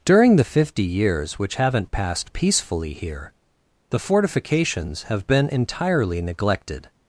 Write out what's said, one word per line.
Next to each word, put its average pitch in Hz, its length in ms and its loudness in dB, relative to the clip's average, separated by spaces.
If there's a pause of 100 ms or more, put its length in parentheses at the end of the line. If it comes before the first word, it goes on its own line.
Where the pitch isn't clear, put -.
During 220 320 6
the 143 80 6
fifty 147 420 0
years 90 540 0
which 98 180 -4
haven't 127 360 0
passed 90 400 -4
peacefully 85 640 -2
here, 76 400 -10 (560)
the 120 100 -2
fortifications 160 1040 -2
have 104 240 -6
been 139 220 2
entirely 123 720 -2
neglected. 87 680 -4 (200)